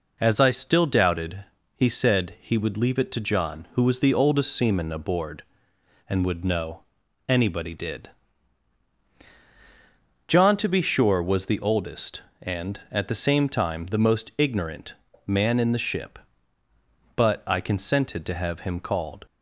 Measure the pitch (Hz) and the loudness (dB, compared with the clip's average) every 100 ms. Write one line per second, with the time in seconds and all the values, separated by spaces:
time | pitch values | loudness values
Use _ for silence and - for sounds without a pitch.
0 | _ _ 113 110 135 120 - 170 165 120 | _ _ 0 4 2 2 0 2 4 4
1 | 90 82 82 95 - _ _ _ 123 - | 4 2 -6 -10 -16 _ _ _ 0 2
2 | 123 98 90 - - 117 107 101 123 127 | 2 2 -2 -12 -4 -2 0 -2 -2 -2
3 | 127 120 101 104 80 78 87 - 123 127 | -4 -6 -2 -2 -2 -8 -6 0 0 2
4 | 139 104 143 143 135 - 120 95 80 80 | 2 4 2 2 -2 0 0 0 -2 -6
5 | 78 87 78 78 - _ _ _ _ _ | -4 -4 -4 -12 -18 _ _ _ _ _
6 | _ 95 90 85 90 87 82 80 _ _ | _ -2 0 -2 -2 -2 -4 -12 _ _
7 | _ _ - 127 113 85 85 82 85 71 | _ _ 0 2 2 -2 -8 -8 -8 -10
8 | - _ _ _ _ _ _ _ _ _ | -14 _ _ _ _ _ _ _ _ _
9 | _ _ - - _ _ - - _ _ | _ _ -20 -20 _ _ -20 -20 _ _
10 | _ _ - 175 190 202 196 185 - - | _ _ 2 4 6 4 2 0 0 2
11 | 110 92 87 95 - 107 104 110 90 69 | 4 4 2 0 0 -2 0 -2 -2 -10
12 | - - - _ - 87 90 101 - 107 | -10 -12 -18 _ -8 -6 -6 -8 -6 -6
13 | 98 113 - 143 143 - 85 82 85 107 | -2 -2 2 2 0 0 -2 -4 -4 2
14 | 113 113 - - 147 110 82 78 - - | 2 2 -4 -2 0 0 -4 -8 -14 -18
15 | _ _ - 98 107 120 117 117 - 82 | _ _ -2 0 2 2 2 0 -4 -6
16 | 57 - _ _ _ _ _ _ _ _ | -8 -18 _ _ _ _ _ _ _ _
17 | _ - 113 101 - 92 - 101 - 143 | _ 2 2 2 -2 -2 0 -2 2 0
18 | 131 87 80 87 87 85 95 87 - 95 | 0 -4 -6 -4 -4 -4 -6 -6 -2 -4
19 | 78 - - _ | -4 -12 -20 _